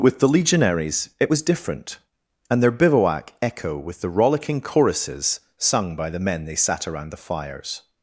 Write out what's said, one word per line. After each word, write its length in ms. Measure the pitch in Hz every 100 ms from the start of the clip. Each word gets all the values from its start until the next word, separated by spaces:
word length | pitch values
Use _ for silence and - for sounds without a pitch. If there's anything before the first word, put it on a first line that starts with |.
With 160 | 127 -
the 100 | 135
Legionaries 840 | 160 165 175 107 85 78 - - _
it 120 | 139
was 140 | 151
different, 560 | 156 170 - 67 - - _ _ _ _ _
and 140 | 123
their 80 | 120
bivouac 640 | 117 170 139 92 78 - _
echo 340 | 120 - 87 73
with 220 | 78 87
the 100 | 92
rollicking 520 | 87 120 147 - 143
choruses 800 | - 156 123 - - 69 - - _ _
sung 400 | - 123 92 82
by 120 | 80
the 120 | 85
men 240 | 95 85
they 100 | 78
sat 320 | 78 - 87 -
around 220 | 78 78
the 80 | -
fires. 640 | - 82 71 69 - - _ _